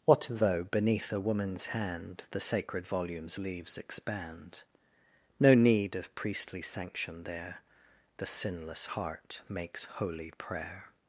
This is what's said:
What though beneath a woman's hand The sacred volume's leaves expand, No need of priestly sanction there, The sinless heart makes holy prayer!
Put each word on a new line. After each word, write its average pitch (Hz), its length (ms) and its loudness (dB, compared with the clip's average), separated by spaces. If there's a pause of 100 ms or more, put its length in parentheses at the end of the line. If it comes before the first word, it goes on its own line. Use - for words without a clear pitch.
What - 260 8
though 101 320 4
beneath 107 500 2
a 104 60 0
woman's 98 480 -2
hand 92 640 -6
The - 80 -4
sacred 92 480 -2
volume's 87 500 -4
leaves 92 400 -6
expand, 87 880 -10 (760)
No 139 160 10
need 113 400 6
of 92 220 -8
priestly - 460 -6
sanction 85 640 -8
there, 87 380 -8 (540)
The 95 100 -6
sinless 82 600 -4
heart - 640 -6
makes 90 340 -6
holy 80 540 -6
prayer! 87 520 -8 (180)